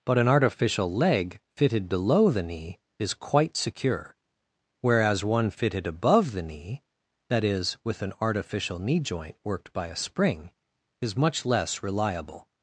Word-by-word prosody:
But 125 0 +2
an 120 0 +5
artificial 120 -8 +3
leg 105 - +2 0.2
fitted 115 -10 +2
below 105 - +4
the 100 - -1
knee 85 +1 -10 0.2
is - - -2
quite 150 +2 +1
secure, - - -2 0.7
whereas 110 -5 +3
one 110 0 +1
fitted 100 -4 -3
above 135 - +4
the 95 -3 -5
knee, 85 - -11 0.5
that 115 -3 +1
is, 100 -3 0
with 115 -1 -5
an 100 -2 -5
artificial 105 -4 -2
knee 135 - +1
joint 85 - -6
worked - - -6
by - - -5
a - - -11
spring, 85 +3 -1 0.5
is 120 -3 -4
much 155 0 +1
less 120 -2 0
reliable. 95 -6 -4
105 Hz, 150 wpm, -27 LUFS, 90-125 Hz, 0.7 s, an